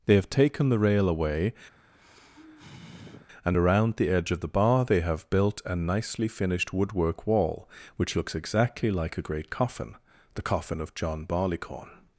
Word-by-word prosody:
They 105 - +9
have 100 -1 +2
taken 140 0 +3
the 120 -3 +3
rail 105 -2 +4
away, 80 +5 0 1.9
and 90 0 +2
around 100 +6 +4
the - - +2
edge 90 -1 +1
of 85 - -1
the 85 - -6
bar 115 +9 +4
they 90 - +3
have 80 -2 -4
built 100 +2 +1
a 90 - -3
nicely 100 +6 -2
finished 90 -5 -2
woodwork 95 -3 -1
wall 110 0 +1 0.3
which - - -1
looks - - -3
exactly 110 +7 0
like 85 -5 -3
a - - -6
great 75 0 -6
coffin, - - -4 0.4
the - - -6
coffin - - -3
of - - -8
John 80 -1 -5
Barleycorn. 85 0 -4
95 Hz, 165 wpm, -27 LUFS, 85-110 Hz, 1.9 s, They